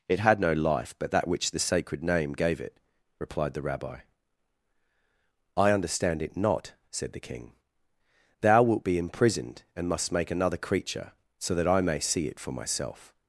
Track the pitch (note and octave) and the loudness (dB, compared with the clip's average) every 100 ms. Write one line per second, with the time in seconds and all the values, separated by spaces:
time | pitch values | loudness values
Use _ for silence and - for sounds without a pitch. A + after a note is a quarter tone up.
0 | - F#2 A2 G#2+ F2 D#2 D#2 C#2 - - | -2 2 4 4 2 2 2 0 -2 -8
1 | - F#2 E2+ F2 - D#2 - F2+ D2+ D2 | 0 0 0 -2 -2 -2 0 0 0 -6
2 | E2 F2 D2 C#2+ E2+ D2 B1 _ _ _ | 0 0 0 0 0 0 -6 _ _ _
3 | _ _ - - D2 C#2+ C#2+ C2 C2 B1 | _ _ -6 -2 -2 -2 -4 -6 -8 -12
4 | - _ _ _ _ _ _ _ _ _ | -18 _ _ _ _ _ _ _ _ _
5 | _ _ _ _ _ - G2+ G2+ E2+ - | _ _ _ _ _ 2 4 4 0 0
6 | F#2 D#2 D#2 F2 G#2 F2+ - _ _ - | 0 0 -4 0 0 0 -4 _ _ -8
7 | - - - A#1+ A#1 _ _ _ _ _ | -8 -8 -12 -12 -14 _ _ _ _ _
8 | _ _ _ _ G#2+ A2 A#2+ A2 G2 F2 | _ _ _ _ 6 6 6 2 2 0
9 | F2 - A#2+ F2 A#1+ A#1+ _ - F2 E2 | -2 2 2 2 -8 -14 _ -6 -2 -2
10 | - F2 E2 F2 F#2 E2+ - F#2+ - - | 0 -2 -2 0 0 0 -2 -2 -2 -10
11 | - _ _ _ - E2+ E2+ F#2+ F2+ D2 | -12 _ _ _ -4 0 2 2 2 -2
12 | - - C#2+ - - B1+ G#1+ - A#1+ - | -2 -2 -4 -6 -10 -8 -6 -6 -6 -10
13 | - _ | -20 _